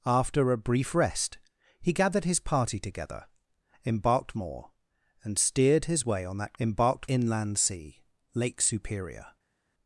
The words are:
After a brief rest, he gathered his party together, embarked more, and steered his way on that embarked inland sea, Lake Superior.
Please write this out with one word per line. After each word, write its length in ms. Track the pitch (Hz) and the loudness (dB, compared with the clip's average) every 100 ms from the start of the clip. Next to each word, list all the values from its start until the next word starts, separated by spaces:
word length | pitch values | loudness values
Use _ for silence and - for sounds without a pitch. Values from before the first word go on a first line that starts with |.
After 460 | 127 123 127 147 127 | 2 2 2 0 2
a 60 | 120 | 0
brief 380 | 107 123 131 | 2 0 2
rest, 420 | 170 123 - - - _ _ _ _ | 0 0 0 -6 -6 _ _ _ _
he 140 | 175 | -2
gathered 320 | 165 190 196 | 2 2 2
his 140 | 170 180 | 0 -2
party 400 | - 143 117 101 | 2 0 2 -4
together, 480 | 101 87 78 - - _ _ _ _ _ | -8 -8 -10 -10 -14 _ _ _ _ _
embarked 500 | 120 113 120 123 - 113 | -2 2 4 2 0 -8
more, 360 | 87 64 - _ _ _ _ _ | -8 -10 -14 _ _ _ _ _
and 140 | 110 98 | -6 -2
steered 480 | - - 131 156 151 | 0 4 4 4 2
his 200 | 143 113 | -2 0
way 200 | 98 92 | -2 -4
on 120 | 98 | -6
that 200 | 104 - | -8 -2
embarked 500 | 113 104 120 - - | -2 2 0 0 0
inland 500 | 127 117 110 104 104 | 0 2 0 -2 0
sea, 460 | - 92 78 - _ _ _ | -2 -2 -14 -20 _ _ _
Lake 260 | 117 123 - | -4 -4 0
Superior. 720 | - 120 - 104 87 53 - _ _ _ _ _ | -2 -2 -6 -8 -8 -12 -18 _ _ _ _ _